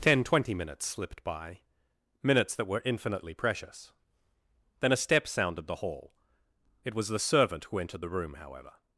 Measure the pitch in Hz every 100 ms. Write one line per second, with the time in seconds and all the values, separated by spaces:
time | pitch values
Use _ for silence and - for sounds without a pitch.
0 | 156 139 120 160 117 92 80 71 - -
1 | 92 - - 78 82 92 _ _ _ _
2 | _ _ 135 131 104 - 101 104 127 117
3 | 117 98 82 80 117 101 - - - _
4 | _ _ _ _ _ _ _ _ 131 131
5 | - 156 - - 90 85 78 85 95 71
6 | - _ _ _ _ _ _ _ 131 110
7 | 104 107 - 151 120 80 - 101 85 82
8 | 85 92 80 71 73 65 65 _ _